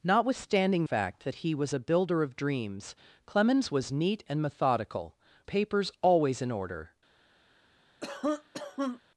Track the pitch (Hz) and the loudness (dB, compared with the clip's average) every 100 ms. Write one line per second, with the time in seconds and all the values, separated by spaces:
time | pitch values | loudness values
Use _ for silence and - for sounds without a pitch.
0 | 175 214 233 254 - 196 190 185 160 117 | 4 2 2 -2 0 2 4 2 2 0
1 | 95 - 139 - 165 147 143 139 120 170 | -2 -4 -8 -4 -2 -2 -2 -2 2 2
2 | 180 170 147 120 143 135 107 95 - - | 2 0 -2 -2 -2 -2 -4 -8 -12 -18
3 | - - - 208 220 269 - 143 117 139 | -20 -20 -2 2 4 2 0 -2 -2 0
4 | 175 208 - 151 147 - 143 117 104 98 | 0 -2 -4 -2 -2 0 0 2 -2 -8
5 | 82 _ _ _ - 202 208 202 190 - | -8 _ _ _ -6 -4 0 -2 -2 2
6 | 180 175 147 127 123 110 92 85 80 _ | 4 6 4 0 -4 -4 -6 -8 -12 _
7 | _ _ _ _ _ _ _ _ _ _ | _ _ _ _ _ _ _ _ _ _
8 | - - 285 294 _ - - - 269 247 | -14 -4 -4 -4 _ -14 -12 -6 -6 -6
9 | _ | _